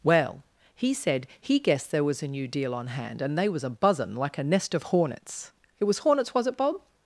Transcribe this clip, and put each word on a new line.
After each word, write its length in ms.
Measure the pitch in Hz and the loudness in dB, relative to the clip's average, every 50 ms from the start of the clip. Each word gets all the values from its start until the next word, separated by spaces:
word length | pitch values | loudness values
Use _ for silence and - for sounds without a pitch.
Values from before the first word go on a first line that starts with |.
| - | 6
"Well, 400 | 147 165 165 139 - - 139 - _ _ _ _ _ _ | 6 4 4 4 0 -6 -12 -18 _ _ _ _ _ _
he 180 | _ 247 254 269 | _ -2 -2 -2
said 340 | - - 170 139 131 127 - - _ | 0 0 0 0 0 -4 -8 -20 _
he 200 | - - 277 285 | -2 0 0 2
guessed 320 | 285 185 147 131 - - | 4 2 2 2 0 -2
there 120 | - 151 147 | 0 0 2
was 200 | 147 143 - 156 | 0 0 -2 -6
a 40 | |
new 200 | 139 139 139 135 | -8 -6 -6 -8
deal 260 | 127 123 143 135 127 123 | -4 -4 -4 -4 -2 -4
on 140 | 120 120 | -6 -8
hand, 340 | 127 123 139 120 110 113 117 | -8 -8 -8 -8 -8 -6 -4
and 160 | 135 139 151 | -4 -2 0
they 100 | 165 196 214 | 0 0 0
was 140 | 180 147 131 | 0 -2 -4
a 60 | 127 | -6
buzzin' 460 | 120 _ - 196 196 139 117 92 104 | -2 _ 4 4 4 2 -2 -6 -4
like 220 | 120 135 143 - | -4 -4 -4 -4
a 60 | - 139 | -4 0
nest 300 | 143 185 196 - - - | 2 2 2 0 -2 -4
of 100 | 165 - | -4 -2
hornets. 680 | - - 175 170 139 - - _ - - - - - _ _ _ _ _ _ | 2 2 2 2 2 -2 -10 _ -14 -14 -14 -14 -16 _ _ _ _ _ _
It 60 | 208 | 0
was 140 | 202 202 - | 0 0 2
hornets, 340 | - 311 285 285 247 - - | 4 4 4 4 2 0 0
was 140 | 254 233 | 0 0
it, 100 | 254 254 | 0 -2
Bob?" 180 | - 269 285 370 392 _ _ _ _ _ | 0 -2 -2 -2 -4 _ _ _ _ _